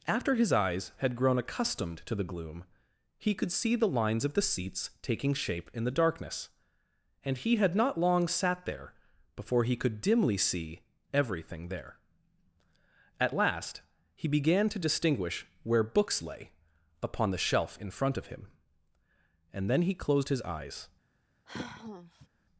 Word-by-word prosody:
After 260 +4 +2
his 235 -3 +3
eyes 95 -3 +2
had 130 -2 0
grown 130 +1 +3
accustomed 115 - -2
to 115 - -2
the 100 -2 -2
gloom 85 -1 -9 0.6
he 210 -1 +1
could 180 - -2
see 230 +5 +2
the 225 -3 +3
lines 115 -2 +1
of 145 0 -1
the 205 - +4
seats 95 - -1
taking 140 +5 0
shape 85 - -3
in 115 - -5
the 125 - 0
darkness, 165 +3 0 0.7
and 135 -2 -2
he 235 - +3
had 195 -4 +3
not 225 -3 +2
long 175 0 +3
sat 180 0 +1
there 65 -2 -8 0.4
before 120 -1 +1
he 125 +1 +1
could 110 -3 -2
dimly 215 - +4
see 85 -3 0 0.3
everything 85 - -1
there. 90 -1 -9 1.2
At - - +2
last - - 0 0.3
he 160 - -4
began 160 +9 +4
to 205 0 -5
distinguish 155 - +1 0.2
where 115 0 +3
books 205 - +2
lay - - -11 0.5
upon 110 -4 -1
the 90 - -3
shelf - - +1
in 100 - -9
front 135 +7 -1
of - - -9
him. - - -14 1.0
And 95 +1 -3
then 175 - +4
he 190 +2 +1
closed 140 -4 +1
his 135 -5 0
eyes. 80 -5 -8
130 Hz, 155 wpm, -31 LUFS, -, 1.2 s, the